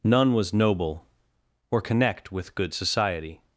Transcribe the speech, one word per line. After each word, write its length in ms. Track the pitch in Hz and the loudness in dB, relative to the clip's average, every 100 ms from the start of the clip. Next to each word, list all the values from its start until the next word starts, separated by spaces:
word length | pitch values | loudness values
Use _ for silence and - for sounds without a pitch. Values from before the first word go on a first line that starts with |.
None 300 | 110 123 135 | 4 4 4
was 200 | 117 95 | 2 0
noble 520 | 104 107 92 82 78 _ _ _ _ _ _ _ | 2 2 2 -2 -6 _ _ _ _ _ _ _
or 120 | 117 | -4
connect 520 | - 117 123 98 - | 0 2 2 0 -8
with 220 | 95 87 | -8 -6
good 200 | - 90 | -4 -4
society. 720 | - 90 - 101 85 80 80 _ | -4 -4 -2 -2 -4 -8 -14 _